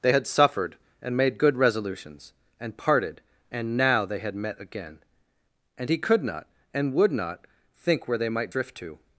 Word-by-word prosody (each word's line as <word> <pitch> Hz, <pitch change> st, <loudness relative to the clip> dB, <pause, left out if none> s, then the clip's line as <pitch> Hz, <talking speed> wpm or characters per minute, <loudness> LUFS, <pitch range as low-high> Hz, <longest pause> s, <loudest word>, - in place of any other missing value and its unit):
They 125 Hz, -, +5 dB
had 140 Hz, 0 st, +3 dB
suffered, 145 Hz, -1 st, +3 dB, 0.2 s
and 125 Hz, 0 st, -4 dB
made 130 Hz, 0 st, +2 dB
good 145 Hz, -4 st, +4 dB
resolutions, 100 Hz, -, -1 dB, 0.3 s
and -, -, -9 dB
parted, -, -, +1 dB, 0.3 s
and 115 Hz, -1 st, -4 dB
now 130 Hz, -5 st, +4 dB
they 100 Hz, 0 st, -6 dB
had 105 Hz, 0 st, -6 dB
met 105 Hz, +1 st, -6 dB
again. 95 Hz, -5 st, -12 dB, 0.8 s
And 125 Hz, +1 st, -7 dB
he 165 Hz, -, +3 dB
could 225 Hz, +6 st, +3 dB
not, -, -, -6 dB, 0.3 s
and 140 Hz, -1 st, -1 dB
would 210 Hz, -, +5 dB
not, -, -, -5 dB, 0.3 s
think 170 Hz, -4 st, 0 dB
where 120 Hz, -1 st, 0 dB
they 115 Hz, 0 st, -1 dB
might 115 Hz, +1 st, -3 dB
drift 130 Hz, -1 st, -4 dB
to. -, -, -12 dB
120 Hz, 185 wpm, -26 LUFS, 105-135 Hz, 0.8 s, They